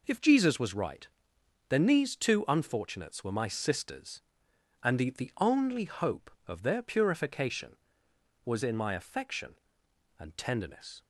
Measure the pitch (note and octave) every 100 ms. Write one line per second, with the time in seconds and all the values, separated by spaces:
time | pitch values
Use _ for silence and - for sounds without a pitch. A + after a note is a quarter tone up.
0 | - B3 D#4 C#4+ E3+ - A2+ G2 F2 C#2
1 | - _ _ _ _ _ _ C3+ G3 C#4+
2 | C4+ - - G#3+ E3 D#3 - A2+ G2+ G2
3 | D#2+ - G2 G#2 A2+ - - - - C2+
4 | - - _ _ _ _ _ _ B2 B2
5 | B2+ - B2+ - G#3+ C4+ C4 B3 F#3 -
6 | D#3+ E2+ - - - E2+ A#2 A#3 A#3+ A3
7 | G#3 E3 D3 - C3 - - - _ _
8 | _ _ _ _ - A2+ B2 A2+ G#2+ F#2
9 | - C4 C4 - B1 - _ _ _ _
10 | _ _ D#2 - - B2 D#2+ - - -